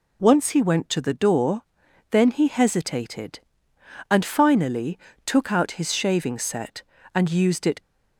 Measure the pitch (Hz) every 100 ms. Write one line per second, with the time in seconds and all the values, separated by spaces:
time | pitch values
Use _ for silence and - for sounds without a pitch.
0 | _ _ 202 294 - 294 185 165 - -
1 | 135 127 208 156 123 214 _ _ _ _
2 | _ 214 240 254 294 - 240 190 - 127
3 | 117 - 107 - _ _ _ _ - -
4 | - 202 - - 294 269 135 120 123 190
5 | - _ - 269 - 202 - - 160 -
6 | 202 185 135 120 - 117 - - _ _
7 | - 185 180 170 185 170 - - _ _
8 | _